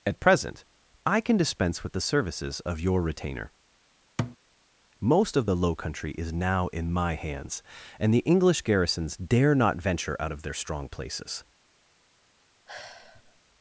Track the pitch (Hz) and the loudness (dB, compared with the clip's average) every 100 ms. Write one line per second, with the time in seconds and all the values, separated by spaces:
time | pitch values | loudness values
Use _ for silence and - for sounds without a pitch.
0 | - - 185 185 62 - _ _ _ _ | -2 2 4 4 2 -12 _ _ _ _
1 | - 208 226 220 160 - 90 85 - 95 | 0 0 2 2 2 2 0 0 -6 -6
2 | - 147 95 - 69 71 - 80 87 92 | 0 0 0 -6 -8 -6 -6 -2 2 2
3 | 82 76 76 64 52 _ _ _ _ _ | 0 -4 -8 -8 -10 _ _ _ _ _
4 | _ - - - _ _ _ _ _ _ | _ -6 -6 -10 _ _ _ _ _ _
5 | 101 170 214 143 104 90 87 80 87 73 | 2 4 4 2 2 2 2 0 -6 -6
6 | 78 - 82 82 90 95 90 - 85 87 | -8 -6 -4 -2 0 0 0 -4 -2 0
7 | 87 80 80 69 - - - - - - | 0 -2 -6 -8 -8 -12 -14 -20 -20 -2
8 | 107 117 - 185 180 165 - 101 85 - | 2 4 4 4 4 2 2 2 2 0
9 | 78 - 90 120 143 139 107 82 92 85 | -4 -8 0 4 6 4 2 2 -2 -2
10 | - 76 78 73 76 69 - 76 69 - | -4 -4 -6 -6 -8 -8 -6 -8 -8 -10
11 | 60 - - - - _ _ _ _ _ | -10 -10 -10 -14 -14 _ _ _ _ _
12 | _ _ _ _ _ _ - - - - | _ _ _ _ _ _ -20 -18 -18 -20
13 | - - _ _ _ _ | -20 -20 _ _ _ _